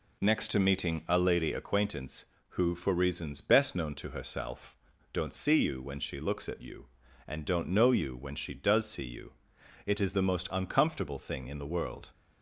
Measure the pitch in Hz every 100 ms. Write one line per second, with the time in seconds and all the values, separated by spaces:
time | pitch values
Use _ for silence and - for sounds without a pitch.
0 | _ _ 98 107 - 104 95 92 85 82
1 | - 90 90 87 80 60 - 101 101 73
2 | 65 - - _ _ - 87 85 - 87
3 | 92 87 78 71 - 123 139 - 78 71
4 | 73 69 64 - 60 60 - _ _ _
5 | _ 87 76 - - 156 92 65 67 71
6 | - 69 80 104 - 62 62 50 - _
7 | - - - 78 76 87 82 98 123 120
8 | 71 62 69 - - 67 101 110 107 -
9 | 64 57 52 _ _ _ - - - 101
10 | 95 98 95 90 - 95 92 - 160 -
11 | 90 69 - 71 64 73 71 87 69 57
12 | - _ _ _